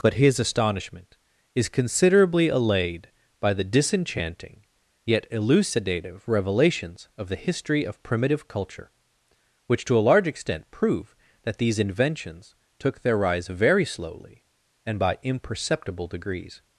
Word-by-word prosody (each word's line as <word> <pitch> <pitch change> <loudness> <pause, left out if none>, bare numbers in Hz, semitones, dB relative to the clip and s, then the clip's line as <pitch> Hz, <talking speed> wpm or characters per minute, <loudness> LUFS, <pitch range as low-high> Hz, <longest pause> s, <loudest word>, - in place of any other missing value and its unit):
But 110 - +4
his 135 -2 +5
astonishment 105 -6 -2 0.4
is 120 -5 0
considerably 175 - +5
allayed 95 - 0 0.3
by 100 -1 +2
the 95 0 -2
disenchanting 135 - -1 0.4
yet 115 -1 +1
elucidative 105 - 0
revelations 100 - +1
of 105 -3 -9
the 95 - -3
history 150 - -2
of - - -9
primitive 135 +6 -1
culture, 100 -7 -9 0.8
which 120 -1 0
to 125 -4 +3
a 110 +1 +3
large 205 +2 +7
extent 150 - -6
prove - - -2 0.3
that - - -5
these 115 -2 0
inventions 105 - -2 0.2
took 135 -2 -3
their 120 -3 +2
rise 90 -3 0
very 90 -1 +4
slowly - - -11 0.4
and 110 -2 -4
by 95 -2 0
imperceptible 120 - -4
degrees. 90 +1 -9
110 Hz, 130 wpm, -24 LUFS, 95-140 Hz, 0.8 s, large